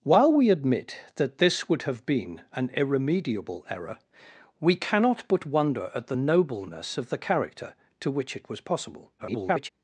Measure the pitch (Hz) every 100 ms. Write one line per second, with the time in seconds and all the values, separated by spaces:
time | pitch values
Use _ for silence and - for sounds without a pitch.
0 | 143 180 294 302 240 170 139 117 - -
1 | - - 135 - 175 - - 160 147 123
2 | - 135 87 82 - - 127 - 139 135
3 | 135 185 147 107 - 85 - 95 82 -
4 | _ _ - - - _ 160 180 - 208
5 | 240 240 - 185 147 151 147 117 92 123
6 | - 127 143 170 160 110 92 80 - -
7 | 117 139 - 170 92 - - - _ _
8 | 156 139 127 - - 110 - 170 - -
9 | - _ - 208 185 175 - _